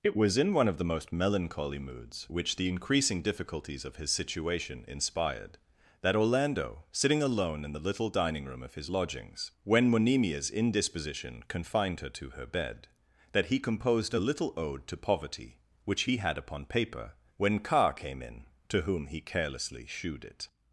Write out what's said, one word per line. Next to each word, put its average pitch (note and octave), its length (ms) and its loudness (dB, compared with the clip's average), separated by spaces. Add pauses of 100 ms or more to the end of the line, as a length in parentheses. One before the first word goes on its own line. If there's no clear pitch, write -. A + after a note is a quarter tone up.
It C#3+ 120 0
was G#2 200 6
in F3 200 4
one C3 120 6
of E2 120 0
the F2 100 2
most D#2+ 240 -2
melancholy E2+ 640 0
moods, B1 500 -12
which E2+ 280 -2
the F#2 120 0
increasing F#2 540 2
difficulties D#2 640 -4
of C2+ 120 -10
his D2 120 -4
situation D#2+ 800 -4
inspired, C#2 720 -4 (420)
that F#2+ 140 2
Orlando, A2+ 760 2
sitting D3+ 300 4
alone F#2+ 420 0
in D2 100 -6
the D2+ 120 -8
little G#2 240 0
dining D#2+ 360 0
room B1+ 180 -10
of B1+ 100 -14
his D2 160 -10
lodgings, D2 640 -4 (140)
when A#2 260 8
Monimia's A2+ 600 4
indisposition D#2+ 960 -2
confined F#2 500 0
her C#2 120 -8
to C2+ 200 -10
her B1 160 -10
bed, B1+ 400 -6 (460)
that G2 140 4
he C3 120 2
composed A2+ 560 2
a A2+ 60 2
little D3 360 0
ode C#2+ 300 -4
to - 100 -8
Poverty, C#2+ 640 -2 (240)
which G2+ 200 0
he B2+ 160 0
had D#2+ 200 -2
upon C#2+ 280 -10
paper, C#2 480 -4 (220)
when G2+ 220 2
Carr G#2 340 4
came C2+ 300 -10
in, A1+ 220 -14 (240)
to F#2+ 140 2
whom E2 240 0
he D2+ 140 -8
carelessly C2+ 640 -4
shewed - 400 -8
it. - 220 -14 (260)